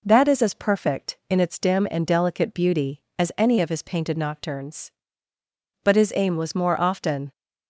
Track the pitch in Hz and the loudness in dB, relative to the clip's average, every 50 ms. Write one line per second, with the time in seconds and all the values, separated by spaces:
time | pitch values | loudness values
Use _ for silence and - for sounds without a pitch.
0 | _ 202 214 254 277 285 277 - 226 202 - _ - 220 202 - - 156 135 - | _ 4 4 6 6 4 4 2 2 -2 -2 _ -2 -2 -2 0 0 -4 -4 -2
1 | _ - - _ _ _ 190 185 180 165 - - - 180 185 196 202 214 - 165 | _ -12 -14 _ _ _ 0 0 0 0 -2 -2 0 0 2 2 0 -2 -2 -4
2 | 165 - 170 170 175 175 - - 170 - _ - 175 180 175 160 139 135 147 _ | -2 0 0 0 0 -2 0 -2 -4 -4 _ -2 0 0 2 0 -2 -4 -6 _
3 | _ _ _ - 175 170 - - 214 240 247 214 170 160 170 156 - - - 170 | _ _ _ -4 -4 -4 0 0 2 2 4 2 0 0 -2 -6 -6 -6 -4 -4
4 | 160 - 156 160 156 151 151 _ - 165 143 139 135 147 - - - - _ _ | -2 -2 -2 -2 -2 -4 -4 _ -8 -8 -8 -8 -8 -12 -12 -16 -18 -20 _ _
5 | _ _ _ _ _ _ _ _ _ _ _ _ _ _ _ _ _ 202 196 214 | _ _ _ _ _ _ _ _ _ _ _ _ _ _ _ _ _ 2 4 4
6 | 214 196 - - 196 190 175 160 160 160 - 185 175 180 170 - 170 180 190 - | 4 2 0 -2 0 0 0 -2 -4 -4 -2 -2 0 0 0 2 0 -2 -2 -2
7 | - 165 147 139 139 139 _ _ _ _ _ _ _ | -4 -4 -4 -4 -6 -10 _ _ _ _ _ _ _